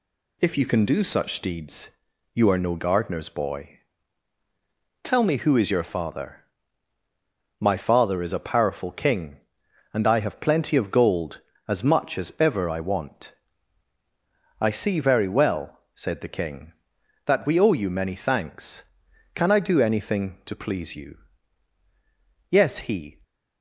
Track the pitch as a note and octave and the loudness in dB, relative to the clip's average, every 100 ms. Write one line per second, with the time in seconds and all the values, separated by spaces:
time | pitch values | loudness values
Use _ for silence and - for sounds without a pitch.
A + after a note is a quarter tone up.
0 | _ _ _ _ E3+ - B2+ A#2 G#2 E3 | _ _ _ _ 0 0 2 2 4 2
1 | G2+ G2 - - F#2+ E2+ D2+ - - _ | 2 0 -2 -4 -4 -6 -4 -4 -4 _
2 | _ _ _ - A2 F#2 F2 E2+ F2 G2 | _ _ _ 2 4 4 0 -2 0 0
3 | A2+ E2+ D#2 - C#2+ C#2+ - _ _ _ | 0 -6 -6 -6 -6 -6 -12 _ _ _
4 | _ _ _ _ _ _ _ _ _ _ | _ _ _ _ _ _ _ _ _ _
5 | - B3+ G#3+ C#3 D#3 B2+ F#2 F#2+ E2 F#2 | -2 2 2 2 2 4 2 0 -2 -6
6 | E2 C#2+ C#2 - _ _ _ _ _ _ | -6 -8 -12 -14 _ _ _ _ _ _
7 | _ _ _ _ _ _ G#2+ F#2+ - B2 | _ _ _ _ _ _ 0 0 2 4
8 | A2 F#2 F2 F2+ - A#2+ G#2+ - F2+ - | 4 0 -2 -4 -2 2 2 -2 -10 -2
9 | D3 G#2+ D#2 C#2+ _ _ _ _ _ A2 | -2 -2 -6 -16 _ _ _ _ _ 0
10 | A2 A2+ G#2 - - D#3+ D3+ D3 G2 B2+ | 2 2 0 -4 0 0 2 0 2 4
11 | A#2 F2+ D#2 - _ _ - G2 C3 D#3+ | 4 2 -4 -12 _ _ -4 -2 2 0
12 | - - F2 - D#3+ G#2+ F2 E2 E2 F#2+ | 0 -6 -6 0 0 2 -4 -4 -4 -4
13 | C#2+ _ - _ _ _ _ _ _ _ | -6 _ -20 _ _ _ _ _ _ _
14 | _ _ _ _ _ _ G#2+ - G#3 F3+ | _ _ _ _ _ _ 0 2 0 2
15 | C3+ B2 F#2+ G#2+ C#3+ E2 D2 _ _ - | 2 2 2 2 2 0 -8 _ _ -6
16 | - E2 E2+ - E2 C#2 D2+ _ _ _ | -4 -4 -8 -6 -6 -8 -16 _ _ _
17 | _ _ - C3+ D3 E3+ G#3+ D3 G2 F2+ | _ _ -2 0 2 4 4 2 -2 -2
18 | F#2+ F#2 - B2+ D#2 - - - _ _ | -4 -4 -2 -2 -4 -6 -6 -6 _ _
19 | _ _ _ - E3+ G#3 F3+ E3+ A2 A2 | _ _ _ -2 2 2 2 2 2 0
20 | - G#2 G2 F#2 - - - F#2+ E2 D2+ | -2 -4 -4 -10 -12 -10 -6 -4 -4 -8
21 | C#2+ D2+ _ _ _ _ _ _ _ _ | -12 -20 _ _ _ _ _ _ _ _
22 | _ _ _ _ _ F#3+ F3+ - - G2 | _ _ _ _ _ 4 4 0 -2 -6
23 | D2 - _ _ _ _ | -6 -18 _ _ _ _